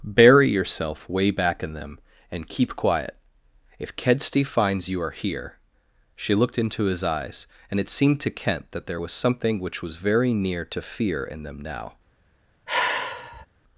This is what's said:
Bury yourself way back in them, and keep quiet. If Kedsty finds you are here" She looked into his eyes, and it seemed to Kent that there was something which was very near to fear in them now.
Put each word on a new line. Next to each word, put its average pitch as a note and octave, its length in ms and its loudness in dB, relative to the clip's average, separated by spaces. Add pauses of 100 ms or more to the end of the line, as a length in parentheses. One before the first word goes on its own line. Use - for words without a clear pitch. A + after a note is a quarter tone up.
Bury B2 460 8
yourself F2 580 -2
way F#2+ 220 2
back F2+ 320 -2
in D#2+ 120 -6
them, D2+ 260 -12 (320)
and F2 180 -8
keep - 260 -2
quiet. E2 400 0 (640)
If - 180 -10
Kedsty C#3 480 2
finds G2 440 0
you F#2 140 -2
are D#2+ 80 -4
here" D2 480 -6 (580)
She - 200 0
looked A2+ 200 2
into A2 280 -2
his F#2 180 0
eyes, D#2 460 -4 (200)
and G2 120 -2
it F#2+ 100 -4
seemed C#3+ 300 4
to - 100 0
Kent - 400 -4
that - 160 -8
there E2+ 140 -8
was E2+ 160 -4
something A#2 440 0
which F2+ 240 -6
was E2 140 -8
very A2 380 2
near F#2 320 -2
to - 160 -8
fear E2+ 420 -4
in D#2 200 -10
them D2 180 -10
now. C2 320 -10 (1800)